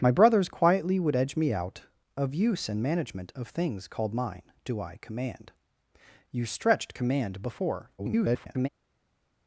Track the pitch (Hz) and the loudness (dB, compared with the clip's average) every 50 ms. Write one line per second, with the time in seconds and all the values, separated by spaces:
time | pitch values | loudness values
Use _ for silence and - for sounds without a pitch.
0 | 127 127 127 160 208 240 226 202 185 - - - 170 170 185 196 160 180 190 190 | 4 4 8 8 8 8 8 4 2 0 0 4 4 4 4 4 2 0 0 2
1 | 175 156 131 127 135 139 - 156 160 143 110 90 87 95 - - - _ _ _ | 2 2 2 2 0 0 0 0 0 0 0 0 -2 -4 -8 -12 -20 _ _ _
2 | _ _ _ 143 139 135 135 160 208 240 208 - - - 104 107 113 139 165 175 | _ _ _ -4 -2 -2 0 0 2 2 2 0 -4 -4 -2 -2 0 0 0 -2
3 | 151 - - 95 90 - _ 127 123 - - - 180 156 110 95 85 - - - | -2 -4 -6 -8 -10 -8 _ -10 -10 -6 -2 -2 -2 -2 -2 -4 -8 -10 -4 -2
4 | 110 104 104 120 127 104 90 90 - - _ _ _ - 120 104 92 82 85 - | -2 -2 0 -2 -4 -4 -6 -10 -16 -20 _ _ _ -6 -4 -4 -4 -8 -10 -14
5 | - - 110 120 127 123 - - - - _ _ _ _ _ _ _ _ _ - | -12 -8 -6 -6 -6 -6 -8 -10 -16 -20 _ _ _ _ _ _ _ _ _ -20
6 | - - - - _ _ - 123 117 113 - - - 226 226 - - - - - | -20 -20 -20 -20 _ _ -4 -4 -4 -4 -6 -2 2 2 2 2 0 -12 -6 -4
7 | 127 123 135 143 120 98 92 92 98 123 - - 196 165 101 87 - - _ - | -2 0 0 0 -2 -2 -6 -6 -8 -8 -6 -4 -4 -2 -2 -4 -8 -14 _ -8
8 | 101 120 156 233 214 120 123 - - - - 127 127 139 _ _ _ _ _ _ | -4 -2 0 2 2 2 0 0 -2 -8 -4 -2 -2 -2 _ _ _ _ _ _
9 | _ _ _ _ _ _ _ _ _ | _ _ _ _ _ _ _ _ _